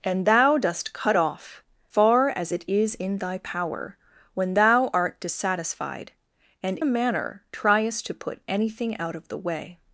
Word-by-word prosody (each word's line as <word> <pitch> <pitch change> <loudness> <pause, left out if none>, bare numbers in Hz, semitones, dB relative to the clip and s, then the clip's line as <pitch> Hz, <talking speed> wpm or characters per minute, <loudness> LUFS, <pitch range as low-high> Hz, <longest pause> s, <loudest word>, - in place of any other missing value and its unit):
And 185 -1 -1
thou 250 +7 +7
dost 440 - -2
cut - - +1
off, - - -1 0.2
far 240 +5 +5
as 175 -7 -5
it 175 0 -4
is 210 +4 +1
in 195 -1 -4
thy 185 0 -4
power, 175 +2 -6 0.4
when 185 0 -2
thou 230 +5 +6
art 180 0 0
dissatisfied, 180 -1 -4 0.5
and 190 0 -3
a - - -3
manner 245 -6 -1
triest 220 +2 +2
to - - -6
put - - -9
anything 220 +3 -2
out 165 0 -5
of 160 - -15
the - - -7
way." 175 0 -7
200 Hz, 165 wpm, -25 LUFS, 185-230 Hz, 0.5 s, thou